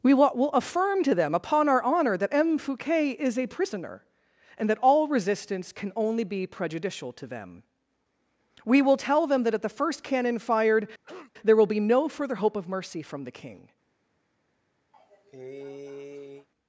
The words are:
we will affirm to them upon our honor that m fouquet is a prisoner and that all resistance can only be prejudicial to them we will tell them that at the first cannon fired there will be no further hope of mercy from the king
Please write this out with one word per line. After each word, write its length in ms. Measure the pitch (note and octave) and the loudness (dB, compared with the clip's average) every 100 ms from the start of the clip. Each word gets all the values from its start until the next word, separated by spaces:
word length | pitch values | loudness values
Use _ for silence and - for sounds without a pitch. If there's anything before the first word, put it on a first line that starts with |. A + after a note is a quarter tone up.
we 100 | B3+ | 6
will 360 | C4+ C#4+ A#3+ C#4 | 6 6 4 2
affirm 540 | B3+ - F4 G4 G4 | 2 0 -2 0 2
to 120 | C#4+ | 2
them 200 | F3+ D3+ | 2 2
upon 340 | E3 - D4+ D4 | 0 0 2 4
our 140 | B3+ | 2
honor 340 | A#3+ E4+ C#4 F#3 | 2 2 2 0
that 160 | G3 | 0
m 240 | C#4+ E4 D#4 | 2 2 0
fouquet 540 | - C4+ C4+ E4 D4 | -2 -6 -2 0 0
is 260 | A#3 C4+ A3+ | 0 -2 -2
a 100 | B3+ | -4
prisoner 560 | - G4 F#3+ C#3+ F#2 _ _ _ _ _ - | -4 -4 -4 -10 -14 _ _ _ _ _ -4
and 120 | G#3+ | -2
that 100 | G#3+ | 4
all 280 | B3+ D4 D4+ | 6 4 4
resistance 640 | C4+ F3+ G3+ - F#3+ F3+ | 0 0 -4 -4 -8 -8
can 200 | - G3 | -10 -8
only 280 | F#3+ A3 A3+ | -4 -2 -2
be 240 | G3+ G3 F#3 | -4 -4 -6
prejudicial 640 | - E3+ D#3+ F#3 - C3 | -6 -4 -4 -6 -6 -12
to 140 | - B2+ | -12 -12
them 360 | A#2+ F#2+ E2+ _ _ _ _ _ _ _ _ _ - | -12 -14 -18 _ _ _ _ _ _ _ _ _ -12
we 160 | A3 C4+ | 2 4
will 160 | C4+ C4+ | 6 2
tell 300 | - D4 D#4+ | 2 0 2
them 160 | C4+ | 2
that 100 | A#3 | 0
at 80 | G#3+ | -2
the 80 | G#3+ | -6
first 340 | - D#4 - | -2 -4 -4
cannon 360 | - C4 A#3+ A#3+ | -4 -2 0 -2
fired 480 | - A3 A3 A3 G#3 - - F4+ D4+ - | 0 2 4 2 0 -14 -18 -18 -18 -4
there 120 | G#3 A3 | 4 6
will 100 | G#3 | 6
be 140 | G#3+ | 2
no 280 | G#3 B3 D#4 | 2 2 2
further 280 | - C#4 G#3 | -6 -6 -2
hope 200 | G#3 G#3 | -2 -2
of 120 | E3+ | -6
mercy 340 | F#3+ F3 E3+ | -8 -8 -12
from 220 | C#3+ C#3+ | -10 -12
the 60 | B2 | -12
king 400 | - C3 F#2 F#2 _ _ _ _ _ _ _ _ _ _ _ _ _ _ _ _ C3 C3 C#3 C#3 C#3 C#3 C#3 C#3+ C#3+ C#3 C#3 C#3 _ | -14 -18 -18 -20 _ _ _ _ _ _ _ _ _ _ _ _ _ _ _ _ -18 -16 -14 -14 -14 -16 -16 -16 -16 -18 -20 _ _